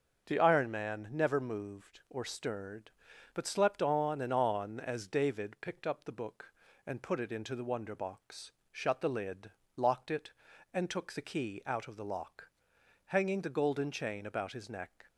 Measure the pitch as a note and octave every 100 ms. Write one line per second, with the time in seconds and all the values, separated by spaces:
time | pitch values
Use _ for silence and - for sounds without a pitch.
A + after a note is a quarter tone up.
0 | _ _ - D3 E3 D#3 A#2+ G#2+ G#2+ G#2+
1 | G#2+ D3+ D3+ C#3 B2 G#2+ G2+ G2+ - -
2 | _ C3+ A#2 - C3+ G2+ G2 G#2+ G#2+ _
3 | - - - - - - G3+ - D3 D3+
4 | D3+ D3+ B2 B2+ A#2+ G#2 G2+ A2+ B2 A#2+
5 | G2 D3 C#3+ G#2+ G#2 - - - E3 -
6 | - A2+ A2 _ - _ - - - B2
7 | - E3+ A2+ A2 G#2+ B2 A#2+ A#2+ A2 G2
8 | F#2 F#2+ _ - - _ _ - - B2+
9 | D#3+ A#2+ G2 F#2+ F#2+ _ _ - B2 B2+
10 | - D#3 - _ - - - F#3+ F3+ F#3+
11 | - - - D#3+ A2+ G2+ - A#2+ - G#2+
12 | G2+ F#2+ D#2+ - - _ _ _ _ _
13 | _ F#3+ F#3+ G3 F3 C3+ D3 C#3+ C#3+ -
14 | A#2+ G#2 G#2 G#2+ F#2+ B2 G2+ G2+ F2+ _
15 | -